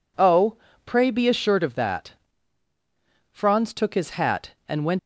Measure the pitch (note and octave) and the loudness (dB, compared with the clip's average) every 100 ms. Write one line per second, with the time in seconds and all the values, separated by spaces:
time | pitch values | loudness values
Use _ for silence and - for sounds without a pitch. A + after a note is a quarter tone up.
0 | _ - F#3+ E3+ G#3+ - _ _ - A#3+ | _ 2 4 4 2 -4 _ _ -4 0
1 | B3+ A3+ A#3+ A#3 - G3 D#3 B2 A2 F2+ | 0 2 0 0 0 0 0 -2 -4 -4
2 | - _ _ _ _ _ _ _ _ _ | -10 _ _ _ _ _ _ _ _ _
3 | _ _ _ - G#3 G#3+ A3+ - G#3+ G3 | _ _ _ -2 0 2 -2 -4 -4 -4
4 | D#3 - C#3 G2 - _ - D3+ D3+ F#3 | -6 -2 -2 -2 -6 _ -8 -4 -2 -4